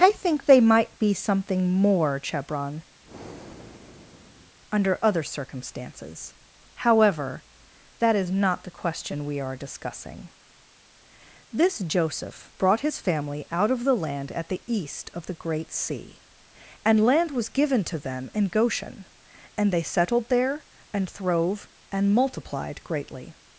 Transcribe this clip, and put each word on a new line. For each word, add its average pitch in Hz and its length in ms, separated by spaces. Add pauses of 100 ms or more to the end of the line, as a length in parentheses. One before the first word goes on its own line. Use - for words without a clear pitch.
"I 392 80
think 330 360
they 269 120
might 226 380
be 208 160
something 190 580
more, 180 480
Chebron, 147 640 (1900)
under 196 320
other 180 200
circumstances. 143 1080 (420)
However, 196 680 (560)
that 226 160
is 185 160
not 190 320
the 175 80
question 147 540
we 143 160
are 131 160
discussing. - 720 (1200)
This 320 280
Joseph - 800
brought 202 300
his 302 160
family 151 500
out 190 200
of 240 120
the 262 120
land 143 360
at - 180
the - 180
east 208 480
of 175 100
the 185 80
Great 160 400
Sea, - 480 (640)
and 220 180
land 302 280
was 254 180
given 269 360
to 160 140
them 131 360
in 202 140
Goshen, - 580 (500)
and 208 160
they 170 100
settled 226 460
there 262 360 (280)
and 190 160
throve 180 580 (240)
and 196 220
multiplied 147 720
greatly. 147 540 (220)